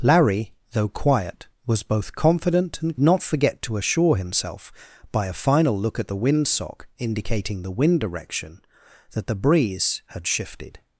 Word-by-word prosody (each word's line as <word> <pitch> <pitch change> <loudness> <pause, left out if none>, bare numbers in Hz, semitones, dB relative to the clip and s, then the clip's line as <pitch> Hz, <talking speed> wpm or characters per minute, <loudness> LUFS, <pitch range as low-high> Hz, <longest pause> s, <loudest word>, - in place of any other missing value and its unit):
Larry, 115 - +4 0.2
though 105 -2 0
quiet, 120 - 0 0.2
was 110 -4 +1
both 105 0 -3
confident 175 +2 +2
and 160 -1 -3
not 170 +6 +5
forget 145 -2 0
to 110 -4 -4
assure 165 - +3
himself, 90 -1 -3 0.4
by 105 -3 -1
a 90 - -6
final 140 - +3
look 110 +2 -3
at - - -3
the 100 - -5
windsock 140 +7 0
indicating 105 -3 -4
the 95 - -7
wind 155 - +2
direction, 85 -2 -6 0.5
that 110 - -5
the 110 - -2
breeze 115 - +2
had - - -7
shifted. - - -3
115 Hz, 155 wpm, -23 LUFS, 100-155 Hz, 0.5 s, not